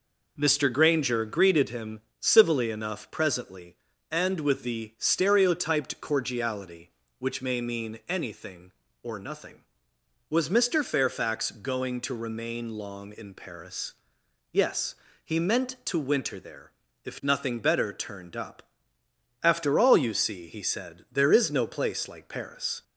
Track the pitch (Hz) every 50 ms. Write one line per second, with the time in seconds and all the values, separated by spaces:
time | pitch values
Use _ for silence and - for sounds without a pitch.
0 | _ _ _ _ _ _ _ - 143 143 - - 147 139 117 135 156 165 165 160
1 | 139 123 120 113 113 110 104 160 190 196 180 156 131 - 123 117 110 110 107 110
2 | _ _ _ _ - - - 226 202 165 160 131 120 113 110 107 110 110 107 -
3 | - _ - - 160 151 - 127 113 - 95 92 87 87 - _ _ _ _ _
4 | _ _ 160 165 180 190 190 165 147 143 135 - 120 123 117 113 113 107 _ _
5 | - - - - 185 196 202 202 190 185 175 180 - 165 156 147 135 - - _
6 | - - 151 139 120 127 127 120 117 117 107 101 98 87 85 85 85 _ _ _
7 | _ _ _ _ 127 131 131 - 131 131 127 123 120 120 120 117 113 110 110 110
8 | _ - 180 185 147 110 104 - - 101 92 87 90 90 _ _ _ _ _ _
9 | - 117 110 101 95 131 151 - - 90 - - _ _ _ _ _ _ _ _
10 | _ _ _ _ _ _ 156 165 151 135 180 240 233 - - 311 269 - - 143
11 | 135 123 - - 123 113 110 107 - - - 113 95 135 131 131 131 127 123 123
12 | - - 131 113 117 113 113 110 117 117 117 120 117 113 110 104 101 101 98 98
13 | 101 101 107 - 107 101 92 - - 95 87 85 85 92 - - - - - _
14 | _ _ _ _ _ _ _ _ _ _ - 185 180 110 - - - - - _
15 | _ - _ _ _ - 160 165 170 185 220 254 262 254 - _ _ - - 160
16 | 139 127 147 139 - - 107 95 - 85 76 69 76 - _ _ _ _ _ _
17 | _ - - - - 139 143 - - 135 120 117 104 151 170 143 113 104 98 -
18 | - - 107 95 90 87 - 117 107 - - - _ _ _ _ _ _ _ _
19 | _ _ _ _ _ _ _ _ - 170 165 - - 143 139 175 226 269 247 175
20 | 135 113 101 - - - 104 90 85 80 - 107 95 - - 104 92 85 82 87
21 | - _ - 139 139 147 185 240 208 151 147 135 120 110 - - 135 113 92 -
22 | - - 87 85 - _ - 127 113 - - - - - - - _ _ _